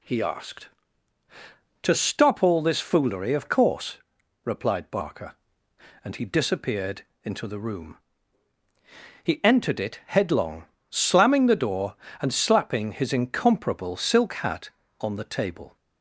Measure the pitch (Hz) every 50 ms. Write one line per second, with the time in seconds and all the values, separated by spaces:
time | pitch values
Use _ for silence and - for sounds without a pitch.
0 | _ - 127 113 104 80 71 - - - - - - - _ _ _ _ _ _
1 | _ _ _ _ _ _ - - - - - _ _ _ _ _ - - 170 -
2 | - - - - 294 285 - - 196 180 170 165 151 165 147 - - - - 165
3 | 139 123 104 92 95 113 139 147 - - - - 247 175 73 - - - - _
4 | _ _ _ _ _ _ _ _ _ 120 104 - - 120 101 90 85 _ - 101
5 | 78 73 - - - 85 - _ _ _ _ _ _ _ _ _ - - - -
6 | _ 110 - - 123 98 - 165 139 - 185 147 - - 110 101 95 95 101 -
7 | - _ _ _ _ 110 98 - - 101 104 101 104 113 104 90 80 78 - _
8 | _ _ _ _ _ _ _ _ _ _ _ _ _ _ _ _ _ _ - -
9 | - - - - _ - - - - 208 262 254 - - 101 - 98 110 - -
10 | _ - - 190 202 160 165 117 87 80 78 82 80 _ _ _ _ _ - -
11 | - - - 180 202 254 285 277 254 240 220 156 135 107 95 95 98 95 - _
12 | - - - - - 135 - - - - 220 208 - _ - 113 107 107 101 -
13 | 135 127 139 123 123 123 - - - 240 226 - - 123 104 - 95 90 90 -
14 | - - - 233 240 185 - - - 113 80 87 - - _ _ _ _ _ _
15 | - 107 104 98 101 _ - - 110 92 85 - 73 - _ _ _ _ _ _